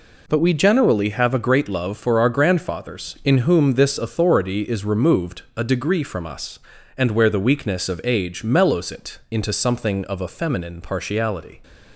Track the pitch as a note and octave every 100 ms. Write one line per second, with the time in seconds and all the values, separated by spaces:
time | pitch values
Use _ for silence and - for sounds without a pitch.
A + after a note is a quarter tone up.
0 | - - - D#3 F3 D#3+ G3 A#3+ G#3+ G#2+
1 | G#2 G#2 B2 B2+ A#2+ C3 C#3+ F#2 F2+ G#2
2 | B2 A2+ A#2+ A#2+ D#3 F3+ - E2+ - F2
3 | - - C#3 C3+ B2 F3 C#3+ B2 C3+ -
4 | A2+ - F3 B2 F#2+ G2+ G#2+ A2+ G#2 G#2+
5 | D3+ A#2 F2 - - - A#2 B2+ C#3 F#3
6 | C#3 F#2 E2 C#2+ - - - - - -
7 | B2 A2 A2 G#2 G#2+ C#3+ - F#2 - F2
8 | B2 A#2 F2+ F#2 G#2+ D3 F#3 F2+ - -
9 | - - _ A2 G#2 G2+ B2 A#2+ A2 G2
10 | - F#2 - - E3 G#2+ E2+ F2 - F#2
11 | - G#2+ A2+ F#2 - - - - -